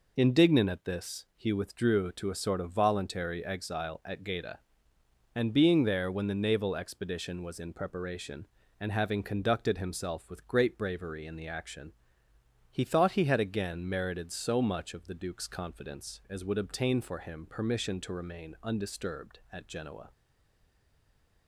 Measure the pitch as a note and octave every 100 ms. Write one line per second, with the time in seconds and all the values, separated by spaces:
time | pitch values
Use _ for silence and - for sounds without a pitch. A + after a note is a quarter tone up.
0 | _ - B2+ B2+ E3+ C#3+ G2 F2+ - F2
1 | - - - _ A2 G2+ G2 - A#2+ G#2
2 | F2+ - G2 F#2 - F#2 F2 F2+ G#2+ G#2
3 | F#2 F#2 E2+ E2+ E2+ F#2+ - E2 D#2+ D#2+
4 | - F2+ G2 F2+ C2 - _ _ _ _
5 | _ _ _ A#2+ A#2 B2 D#3+ E3+ A2+ F#2
6 | F#2 F#2+ G2+ G2 G#2+ A2 G2+ E2 F2 -
7 | F#2 F2 - F2+ F2 E2 E2+ - F#2+ F2
8 | F2+ F2 - D2+ - _ _ _ G#2 G#2+
9 | G2+ G#2 - G2+ G2 A2+ - G2+ F#2 E2+
10 | F#2 E2 - F2 - B2 B2 - G2+ F2+
11 | F2 D#2 D#2 D#2+ D#2+ E2 - - D2 _
12 | _ _ _ _ _ _ _ - B2+ D#3+
13 | F#3 - C#3+ B2 G2+ G#2 F#2 E2+ F2+ F#2+
14 | F#2 F2 E2+ - - A#2+ A#2 F2 - F2
15 | - E2+ F2+ - - - F2 - C#2+ C#2+
16 | - - - F#2+ F#2 G2+ F#2+ - B2+ B2+
17 | - E2+ - D#2+ D#2+ - A2 A#2+ - F#2
18 | - F2+ F2 E2+ D#2+ - A2+ A2 G2 -
19 | F#2+ D2+ - - _ F2+ - E2+ D2+ G#1
20 | - _ _ _ _ _ _ _ _ _
21 | _ _ _ _